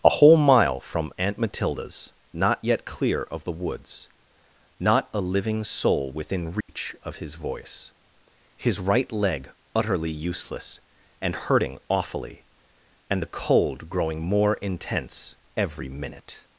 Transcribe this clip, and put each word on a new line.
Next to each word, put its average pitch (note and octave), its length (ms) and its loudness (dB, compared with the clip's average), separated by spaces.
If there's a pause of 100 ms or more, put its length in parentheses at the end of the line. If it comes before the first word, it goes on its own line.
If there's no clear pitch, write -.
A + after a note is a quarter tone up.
A - 140 6
whole D#3 200 10
mile A#2 420 6
from D#2 400 -4
Aunt F#2+ 180 -2
Matilda's, - 760 -4 (200)
not F#2+ 300 2
yet A2+ 240 0
clear F#2 420 -2
of D#2+ 140 -8
the F2+ 80 -4
woods, E2 580 -6 (720)
not G#2+ 340 2
a G#2 80 0
living G2 420 0
soul D#2 480 2
within E2 440 -4
reach - 480 -6
of - 140 -8
his D2+ 180 -8
voice, C#2 560 -8 (680)
his G2+ 220 0
right G2 320 2
leg F#2 400 -2 (240)
utterly F#2+ 360 0
useless - 720 -6 (400)
and F#2 140 -2
hurting F2 420 0 (100)
awfully, F2 540 -4 (680)
and G2 100 0
the - 140 -6
cold D#2+ 560 2
growing D#2+ 320 -2
more G#2 320 2
intense - 800 -6 (200)
every D2 360 -4
minute! C2+ 540 -10 (160)